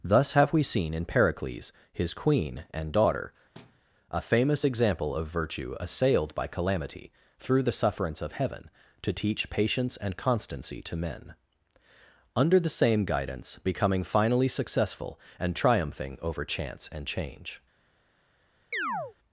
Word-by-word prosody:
Thus 105 +10 +5
have 145 0 +6
we 160 -2 +4
seen 90 - +2
in 80 +1 -3
Pericles, 65 -6 +1 0.2
his 85 -1 -1
queen, 80 - 0
and 80 -1 -6
daughter, - - +2 0.8
a - - -2
famous 140 +6 +3
example 115 - +2
of 80 0 -3
virtue 80 0 -4
assailed 90 - +2
by - - -2
calamity 90 -5 -4 0.3
(through 130 +1 +2
the 120 - +1
sufferance 85 -7 0
of - - -6
Heaven, - - -4 0.3
to - - -1
teach 105 0 -1
patience 125 +4 0
and 100 -3 -5
constancy 110 - -2
to - - -6
men), 85 -5 -7 1.0
under 165 +10 +6
the 170 - 0
same 110 -8 +4
guidance 65 -7 -4
becoming 95 0 +1
finally 115 +7 +3
successful 130 - -1 0.2
and 90 -1 -2
triumphing 75 - +1
over 80 -1 -4
chance - - -4
and 75 -2 -9
change. - - -6
95 Hz, 135 wpm, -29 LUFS, 80-125 Hz, 1.0 s, have